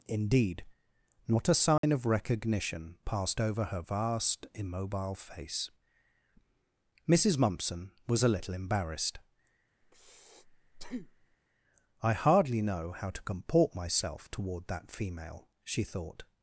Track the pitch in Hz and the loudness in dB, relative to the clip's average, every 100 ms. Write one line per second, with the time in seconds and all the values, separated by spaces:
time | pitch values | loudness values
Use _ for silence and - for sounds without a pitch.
0 | - 110 107 120 104 87 - - _ _ | -4 -2 4 4 4 -2 -12 -18 _ _
1 | _ _ - 113 - 165 - 151 151 143 | _ _ 0 2 4 4 4 4 4 2
2 | 120 110 - 113 113 104 - 85 80 82 | 2 0 2 -2 0 0 -2 -6 -10 -8
3 | - 107 92 - 110 104 101 92 82 101 | -4 -2 -2 0 -2 0 -2 -4 -4 -2
4 | 117 113 - - - - 95 90 98 98 | 0 0 -2 -4 -10 -8 -6 -4 -4 -4
5 | 95 95 - - 78 - - _ _ _ | -4 -6 -10 -12 -8 -8 -8 _ _ _
6 | _ _ _ _ _ _ _ _ _ _ | _ _ _ _ _ _ _ _ _ _
7 | - 170 214 139 120 87 - 87 95 _ | 4 6 6 4 4 2 -6 -6 -10 _
8 | - 117 120 101 - 92 92 104 80 - | 0 4 4 2 -2 -6 -2 0 0 -4
9 | - - _ _ _ _ _ _ _ - | -6 -8 _ _ _ _ _ _ _ -20
10 | - - - - - - _ - - 226 | -20 -20 -20 -20 -20 -20 _ -16 -10 -10
11 | 165 _ _ _ _ _ _ _ _ _ | -10 _ _ _ _ _ _ _ _ _
12 | 113 110 151 190 147 113 107 92 82 - | 0 2 6 6 4 0 0 -2 -6 -6
13 | 98 - - 92 - 165 165 98 87 - | -8 -6 -6 -6 2 4 4 0 -4 -2
14 | 85 73 - - 95 90 - 87 - - | -4 -8 -10 -6 -4 -6 -6 -8 -8 -8
15 | 101 85 80 78 - _ - - 104 98 | -6 -6 -10 -14 -18 _ -6 -4 -2 -4
16 | 82 - - _ | -8 -12 -18 _